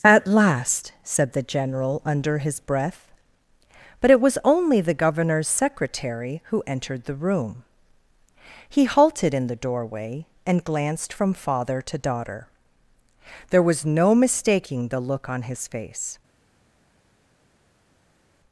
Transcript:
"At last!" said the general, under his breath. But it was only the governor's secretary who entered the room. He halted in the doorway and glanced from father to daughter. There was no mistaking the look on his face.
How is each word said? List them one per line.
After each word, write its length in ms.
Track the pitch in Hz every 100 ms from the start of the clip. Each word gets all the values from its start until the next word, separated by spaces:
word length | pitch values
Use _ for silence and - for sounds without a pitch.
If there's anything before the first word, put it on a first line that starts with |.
"At 220 | 208 214
last!" 680 | 190 214 208 127 127 - - _
said 300 | - - 135
the 100 | 139
general, 580 | 123 143 131 131 131 143
under 360 | 160 147 143 151
his 200 | 147 139
breath. 460 | - 139 147 - _ _ _ _ _ _ _ - - -
But 100 | 247
it 100 | 262
was 200 | 269 -
only 380 | 254 330 339 233
the 140 | 165
governor's 520 | 147 160 156 165 156 156
secretary 960 | - 277 - 139 - 127 117 123 156
who 180 | - 214
entered 400 | - 131 - 131
the 100 | 131
room. 480 | 139 175 190 113 120 _ _ _ _ _ _ _ _ - - -
He 180 | 285
halted 480 | 262 - 311 311 165
in 140 | 135 127
the 80 |
doorway 680 | 117 131 123 113 110 110 135 165 _
and 200 | - 180
glanced 500 | 165 151 147 160 -
from 200 | - 196
father 480 | 185 - 131 123 131
to 140 | - 156
daughter. 480 | 143 120 117 104 - _ _ _ _ _ _ _ - - -
There 100 | 185
was 240 | 170 165
no 300 | 156 156 185
mistaking 720 | 233 254 - - 196 - 131 120
the 120 | 131
look 300 | 123 135 -
on 140 | 127
his 240 | 120 123 -
face. 500 | 117 92 - - - _ _ _ _ _ _ _ _ _ _ _ _ _ _ _ _ _ _ _ _ _ _ _